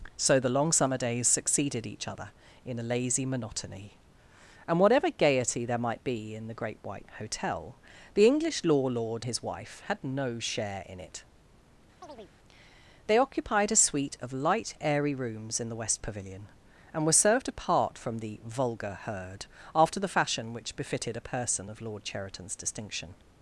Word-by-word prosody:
So 135 - +5
the 130 0 0
long 140 +5 +2
summer 135 -4 +5
days 120 -1 0
succeeded 140 -5 +3
each - - -9
other - - -11 0.3
in 125 -2 -8
a - - -6
lazy 125 +2 0
monotony, 110 -5 -7 0.7
and 170 0 +2
whatever 250 - +6
gaiety 130 - +2
there 120 -1 -2
might 115 -2 -4
be 110 -4 -6
in 110 0 -11
the 115 - -10
great 115 -2 -8
white - - -12
hotel, - - -6 0.3
the 205 +2 +8
English 305 +5 +2
law 145 -5 +3
lord 115 -2 -4
his 120 -3 -3
wife - - -10
had - - -4
no 130 -3 -4
share 100 -3 -4
in 95 -1 -15
it. 90 - -14 1.8
They 215 - +5
occupied 240 -6 +2
a 220 - +1
suite 140 -7 +6
of 125 +1 -10
light, 155 +12 0
airy 145 -1 +1
rooms 115 -2 -5
in 120 - -6
the 115 - -9
west 115 -3 0
pavilion, 100 -2 -12 0.4
and 160 -1 -2
were 160 - +3
served 215 - +7
apart - - 0
from 115 -3 -7
the 110 -2 -10
vulgar 115 -5 -4
herd, 95 -3 -10 0.3
after 160 +5 +4
the 195 - -2
fashion 115 -8 0
which 115 -2 -9
befitted 130 -5 -5
a - - -8
person 115 -7 -2
of 110 +1 -15
Lord 105 -3 -10
Cheriton's 95 -2 -8
distinction. - - -6
120 Hz, 165 wpm, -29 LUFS, 110-145 Hz, 1.8 s, the